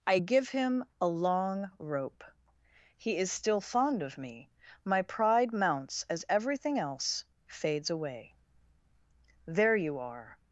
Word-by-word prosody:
I 190 0 +6
give 255 +9 +3
him 255 -1 0 0.2
a 180 - +4
long 185 +3 0
rope; 140 -5 -6 0.7
he 220 -6 -2
is 185 0 0
still 215 +1 +1
fond 250 - +1
of 135 0 -9
me; 130 -1 -13 0.3
my 190 -1 +3
pride 225 +5 +3
mounts 180 -11 0
as 165 +1 -3
everything 275 +7 +1
else 135 -2 -1 0.2
fades 150 +1 -2
away. 150 - -6 1.1
There 215 +6 +5
you 155 -8 -1
are!" 120 -2 -11
185 Hz, 130 wpm, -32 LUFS, 150-225 Hz, 1.1 s, I